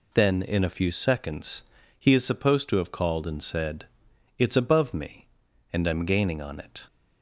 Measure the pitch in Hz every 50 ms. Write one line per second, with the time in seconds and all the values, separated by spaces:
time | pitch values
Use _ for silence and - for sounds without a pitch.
0 | _ _ _ 117 104 98 92 92 92 - 104 101 92 87 - - 95 87 87 -
1 | - 131 127 123 - - 76 76 - - - - - _ _ _ _ _ _ _
2 | - 143 135 131 - - 127 - - 139 143 139 - - 107 95 85 - - -
3 | 90 85 82 82 78 82 78 76 - - - 82 80 78 78 - - _ _ _
4 | _ _ _ _ _ _ _ - 123 113 - 131 123 123 160 160 151 - - 80
5 | 71 - - - _ _ _ _ _ _ _ _ _ _ - 87 85 85 80 82
6 | 85 87 95 101 104 92 80 76 73 71 73 - - - _ - - _ _ _
7 | _ _ _ _